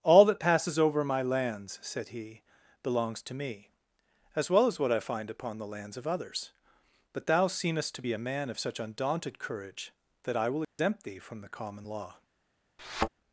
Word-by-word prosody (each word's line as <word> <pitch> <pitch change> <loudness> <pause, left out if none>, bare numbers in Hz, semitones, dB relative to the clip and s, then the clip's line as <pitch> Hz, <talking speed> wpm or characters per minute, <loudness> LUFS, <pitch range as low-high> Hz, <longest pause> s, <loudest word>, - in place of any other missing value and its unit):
"All 180 +5 +13
that 215 -1 +3
passes 165 -1 +4
over 150 -1 +5
my 135 -2 +1
lands," 125 -7 -1
said - - -5
he, 110 0 -11 0.4
"belongs 115 -3 0
to 130 - -9
me, 125 -7 -7 0.7
as 150 +2 0
well 205 +7 +8
as 230 - 0
what 125 -4 +3
I 110 - +3
find 110 0 -5
upon 110 -1 -7
the 105 -2 -8
lands 105 +2 -9
of 145 - -7
others; 180 +2 -3 0.6
but - - -7
thou 175 +4 +6
seemest 165 -5 -1
to - - -9
be 120 -2 -2
a 110 - -3
man 130 +2 -3
of - - -8
such - - -3
undaunted 135 +6 -3
courage 95 -1 -8 0.3
that - - -1
I 115 +2 +2
will 150 +4 -1
exempt 195 +7 -1
thee 95 - -11
from 115 +1 -13
the 100 - -16
common 105 -2 -10
law." 105 -1 -9
130 Hz, 190 wpm, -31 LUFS, 110-155 Hz, 0.7 s, All